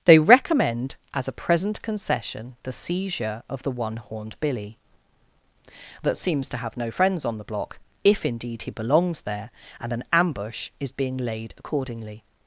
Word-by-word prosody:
They 165 -2 +12
recommend 155 - +5 0.2
as 135 -2 +1
a 135 - -6
present 190 +5 +2
concession 190 - -1
the 130 - -6
seizure 130 - 0
of 135 -1 -7
the 140 - -2
one 115 -3 -4
horned 110 -1 -10
Billy 115 -8 -3 1.3
that - - +1
seems 145 -7 +1
to 125 - -4
have 115 0 -7
no 120 -1 -3
friends 185 +6 +1
on 115 -2 -2
the 105 - -10
block, - - -7 0.2
if 205 -2 +5
indeed 120 -4 -4
he - - -6
belongs 155 +9 +2
there, 105 +3 -6 0.3
and 120 0 -6
an 120 +1 -3
ambush 145 - +1
is 135 -3 -3
being 130 -1 -3
laid 115 -2 -5
accordingly. 115 -7 -6
130 Hz, 165 wpm, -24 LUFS, 115-165 Hz, 1.3 s, They